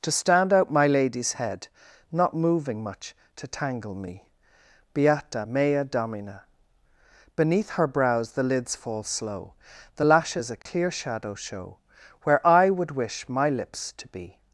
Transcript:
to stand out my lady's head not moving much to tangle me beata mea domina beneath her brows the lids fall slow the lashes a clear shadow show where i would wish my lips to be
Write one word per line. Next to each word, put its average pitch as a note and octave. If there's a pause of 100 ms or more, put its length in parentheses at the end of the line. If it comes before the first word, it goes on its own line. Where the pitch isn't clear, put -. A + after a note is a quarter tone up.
to D#3+
stand F#3
out F#3+
my D3
lady's C3
head G2+ (440)
not E3+
moving D#3+
much - (200)
to -
tangle A#2+
me F#2+ (680)
beata C#3+
mea C#3+
domina A2 (920)
beneath E3
her E3
brows B2
the C3+
lids B2+
fall A2
slow G2 (400)
the D#3
lashes D3+
a A2+
clear F3
shadow G#2+
show F#2 (440)
where D3
i F3+
would F3
wish B2+
my C3+
lips -
to -
be F2+ (140)